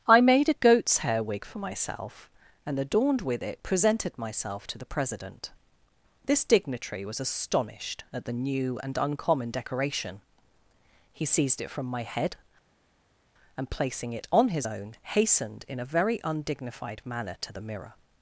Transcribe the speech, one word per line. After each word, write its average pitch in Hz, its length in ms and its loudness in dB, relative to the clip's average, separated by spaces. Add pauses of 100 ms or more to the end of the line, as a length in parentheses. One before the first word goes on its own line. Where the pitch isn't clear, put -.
I 233 120 10
made 254 300 8
a 302 60 4
goat's - 440 6
hair 113 220 2
wig 104 240 -4
for - 140 -12
myself, - 680 -8 (380)
and 139 140 -2
adorned 226 420 2
with 127 220 -2
it, 98 180 -6
presented 202 560 2
myself 110 500 -6
to - 120 -10
the - 60 -10
president. 101 680 -6 (760)
This 285 180 2
dignitary 123 640 0
was 104 160 -8
astonished - 920 -4
at 123 100 -6
the 120 100 -6
new 131 480 -2
and 135 160 -6
uncommon 139 540 0
decoration. 127 680 -4 (920)
He - 120 -4
seized 143 360 0
it 90 100 -8
from 135 140 -6
my 123 180 -4
head, - 340 -4 (1200)
and 135 120 -6
placing 127 420 -4
it 117 220 -8
on 233 160 6
his 143 180 -2
own, 107 380 -8
hastened 110 680 0
in 127 100 -6
a 123 60 -6
very 175 400 0
undignified 139 800 -6
manner 117 380 -6
to - 100 -12
the 98 80 -8
mirror. 107 320 -8 (280)